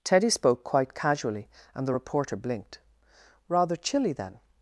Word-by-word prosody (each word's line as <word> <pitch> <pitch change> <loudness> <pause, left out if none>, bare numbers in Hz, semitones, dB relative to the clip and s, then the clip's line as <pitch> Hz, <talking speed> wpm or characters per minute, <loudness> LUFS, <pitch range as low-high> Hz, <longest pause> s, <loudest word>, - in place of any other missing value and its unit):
Teddy 190 +5 +5
spoke 125 - +4
quite 135 -2 +1
casually, 145 -8 -1 0.3
and 135 0 -4
the 130 - +1
reporter 130 +2 -2
blinked. 115 0 -7 0.7
"Rather 175 0 +2
chilly, 210 - 0
then." 95 -7 -10
140 Hz, 145 wpm, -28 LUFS, 125-175 Hz, 0.7 s, Teddy